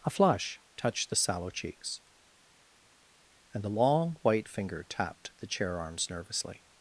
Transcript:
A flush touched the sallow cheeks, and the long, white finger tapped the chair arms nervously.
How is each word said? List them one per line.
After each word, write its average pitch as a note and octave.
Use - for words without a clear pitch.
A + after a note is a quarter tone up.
A -
flush D#3+
touched -
the -
sallow F2+
cheeks, -
and G2+
the G#2
long, D3
white A2
finger F2+
tapped -
the A2
chair F2+
arms E2
nervously. F2